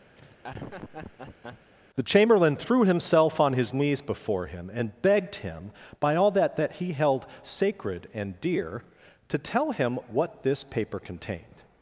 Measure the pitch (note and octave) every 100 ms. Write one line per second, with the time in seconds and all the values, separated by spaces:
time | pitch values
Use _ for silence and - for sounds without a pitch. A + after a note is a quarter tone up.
0 | _ - - - - C3 - - D3+ D#3
1 | - - B2+ - A#2+ - _ _ _ -
2 | - G3+ A3 G#3+ E3 C#3 - B3 G3 F3
3 | - D#3+ D#3+ - C#3+ B2+ A2+ C3 C#3+ C#3
4 | - G2+ - F#2+ E2 F2+ F2+ A2+ A#2 -
5 | F#3+ G#3 F#3 - F#2+ D#2+ G2 - - -
6 | D3 D#3+ G3+ F#3+ D#3 - D3+ - F3+ C#3
7 | D3+ C3 - - - - G3 - G#2 F2
8 | - G#2+ G2+ F2+ E3+ D3+ E2 A2 - _
9 | - _ _ D3 - A#3+ D#4 A3 B2 B2+
10 | - A2 E3+ - C3+ C#3+ - A#2 G#2 G2+
11 | - F2 - F2 - - - _